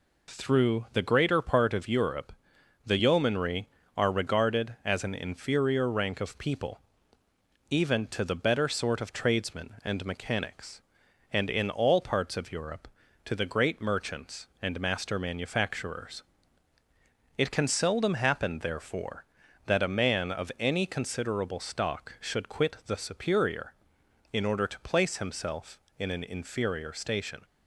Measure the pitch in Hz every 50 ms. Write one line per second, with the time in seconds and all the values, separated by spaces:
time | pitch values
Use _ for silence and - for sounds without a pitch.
0 | _ _ _ _ _ - - - - - 135 131 123 120 113 113 113 - - 107
1 | 95 - 113 131 160 175 175 165 - - - 123 117 113 110 98 87 - 113 127
2 | 110 80 69 71 - - - _ _ _ _ _ _ _ _ _ _ 107 101 98
3 | 104 131 165 175 147 120 104 95 90 87 87 92 98 _ _ _ _ _ _ -
4 | 104 98 95 98 92 90 104 107 113 113 110 117 117 117 117 _ _ 104 98 92
5 | - 95 95 - - 92 87 - - 127 139 143 135 135 135 131 127 123 113 107
6 | 101 95 95 - 104 - - - - 147 139 - - - - - _ _ _ _
7 | _ _ _ _ _ _ _ _ _ _ _ _ _ _ - 156 170 143 131 110
8 | 107 - - - 101 85 92 87 - 113 120 139 151 143 - - - 117 117 -
9 | 113 - - - - 123 113 117 107 - - 80 80 - 104 - - 104 101 95
10 | 92 95 - - - - 120 104 - - - - - - - - _ _ _ _
11 | _ _ _ _ _ _ - 104 98 98 - 110 104 101 - - 113 131 170 180
12 | - - - 98 87 - - 95 87 - - 82 78 78 78 - - - _ _
13 | _ _ _ _ _ - 117 101 101 87 - 110 120 120 113 - 107 107 104 95
14 | - - - 73 67 - - - - _ _ _ - 95 85 87 92 92 95 -
15 | - - 107 95 90 87 87 87 87 - - 113 104 - - - - 87 82 -
16 | - - - - - _ _ _ _ _ _ _ _ _ _ _ _ _ _ _
17 | _ _ _ _ _ _ _ - 135 135 - - 147 131 - - 165 175 202 233
18 | 220 208 180 113 123 131 139 - - 92 82 80 - 87 80 - - - - 92
19 | - 50 - - - _ _ _ _ _ _ _ _ - 101 98 101 92 95 107
20 | 120 127 113 98 90 90 92 90 90 87 - - 113 127 156 180 190 - - 143
21 | 120 - - - 120 117 107 101 95 85 92 85 - - - - 104 82 71 -
22 | _ - - - - - - 117 98 _ - - 151 156 - - _ - 104 -
23 | - - 98 _ - 175 185 208 160 92 80 78 78 - _ _ _ _ _ _
24 | _ _ _ _ _ _ - 110 101 104 104 101 101 - - - _ - - 165
25 | 185 180 - - 104 90 - - - 87 80 82 - - - _ _ _ _ -
26 | 101 95 90 87 87 - 90 90 85 - - 127 120 104 90 80 78 78 76 -
27 | - - 110 104 - - - - - _ _ _ _